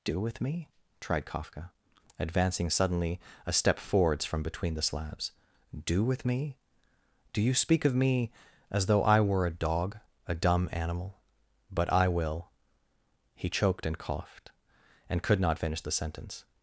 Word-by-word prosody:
"Do - - -2
with 115 +3 -4
me?" 150 +5 -3 0.3
tried - - -2
Kafka, 85 +4 -9 0.5
advancing 90 +1 +1
suddenly 85 0 +1 0.3
a - - -3
step - - +5
forwards 80 -7 +2
from 80 -1 -3
between 85 +2 -4
the 80 - -5
slabs. 75 0 -2 0.5
"Do 90 +5 +2
with 130 +2 -1
me? 130 +3 -1 0.8
Do - - +1
you 125 +5 +3
speak 165 +4 +4
of 140 -3 +4
me 130 -3 +2 0.4
as 100 -1 +1
though 105 0 +5
I 105 0 +7
were 100 -3 +2
a 85 - 0
dog 85 +5 -2 0.3
a 85 - -1
dumb 90 +1 +2
animal 85 +4 -4 0.5
but 85 0 0
I 95 0 +6
will" 85 -1 -2 0.9
He - - -4
choked 95 -2 +1
and 80 0 -2
coughed, - - -8 0.6
and 90 - -1
could 105 -4 +4
not 80 -4 +2
finish 80 0 -3
the 75 - -7
sentence. 80 -1 -4
90 Hz, 160 wpm, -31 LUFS, 85-105 Hz, 0.9 s, I